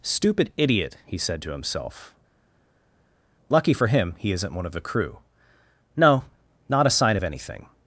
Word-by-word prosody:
"Stupid 205 -2 +1
idiot!" 130 - +1
he - - -9
said 80 -2 -3
to 80 - -9
himself. 70 -1 -8 1.3
"Lucky - - +4
for - - +1
him 85 0 +1
he 105 -3 -3
isn't 95 +2 -4
one 90 +1 -7
of 85 - -10
the - - -7
crew. - - -5 0.8
No, 135 -3 +6 0.4
not 140 +1 +4
a 130 - +4
sign 110 -1 +4
of 95 - -2
anything." 85 -5 -9
100 Hz, 160 wpm, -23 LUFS, 85-140 Hz, 1.3 s, No